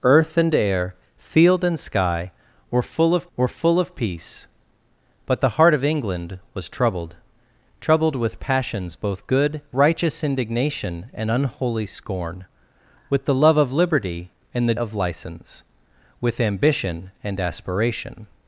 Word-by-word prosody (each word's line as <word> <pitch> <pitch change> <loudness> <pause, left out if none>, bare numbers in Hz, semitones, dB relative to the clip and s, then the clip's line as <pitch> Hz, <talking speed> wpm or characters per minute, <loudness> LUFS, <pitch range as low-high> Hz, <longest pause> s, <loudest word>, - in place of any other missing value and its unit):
Earth 155 +5 +6
and 165 -2 +4
air, 95 -2 +1 0.2
field 180 +3 +5
and 175 -3 +1
sky 90 -5 -1 0.4
were 125 0 +1
full 165 +2 +2
of 175 0 -6
were 125 0 +1
full 170 +2 +2
of 180 0 -6
peace. 90 -9 -5 0.8
But - - 0
the - - +1
heart 160 +1 +7
of 140 -2 0
England 95 - -2 0.2
was - - -7
troubled 85 -2 -2 0.6
troubled 160 -1 +3
with 115 -4 -2
passions 120 - -2
both 100 -1 -5
good 145 +3 +1
righteous 155 +5 +3
indignation 120 - -2
and 110 0 -3
unholy 120 -3 -1
scorn, 95 -2 -6 0.6
with 140 -1 0
the 140 - +2
love 155 +4 +6
of 145 -4 +3
liberty 115 - 0 0.2
and 120 -1 +1
the 115 - +3
of 115 -2 -4
license, 90 -5 -5 0.6
with 120 +1 -1
ambition 95 - 0
and 100 -2 -5
aspiration. 105 +5 -3
120 Hz, 140 wpm, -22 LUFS, 95-150 Hz, 0.8 s, heart